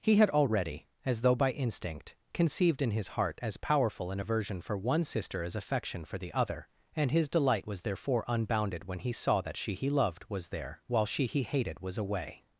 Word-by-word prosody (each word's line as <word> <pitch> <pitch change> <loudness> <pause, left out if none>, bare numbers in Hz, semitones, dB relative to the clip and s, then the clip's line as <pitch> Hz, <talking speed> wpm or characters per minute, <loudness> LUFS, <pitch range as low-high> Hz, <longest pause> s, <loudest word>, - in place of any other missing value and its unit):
He 220 -1 +6
had 215 -1 +7
already, 105 - +1 0.2
as 125 -4 0
though 125 +1 +5
by 135 +1 +3
instinct, 95 - -4 0.2
conceived 170 -2 +3
in 125 -6 +1
his 105 -2 -2
heart - - 0
as - - -2
powerful 90 +1 +1
an 95 - -4
aversion 105 -2 -2
for 105 +4 -4
one 130 - +1
sister 110 - 0
as 85 0 -3
affection 85 - -3
for 95 - -7
the 90 -2 -9
other, - - -1 0.3
and 150 -4 +1
his 160 0 +3
delight 135 - +3
was 105 -4 -5
therefore 110 +6 -1
unbounded 110 -6 0
when 95 -1 -6
he 125 +6 -3
saw - - +3
that - - -7
she - - 0
he 130 +9 -2
loved 125 - +1
was 95 -6 -4
there, - - -7
while 110 -3 +2
she 135 +6 +1
he 130 +2 0
hated 125 -5 -2
was 95 0 -4
away. 100 -7 -4
110 Hz, 210 wpm, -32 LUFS, 95-135 Hz, 0.3 s, had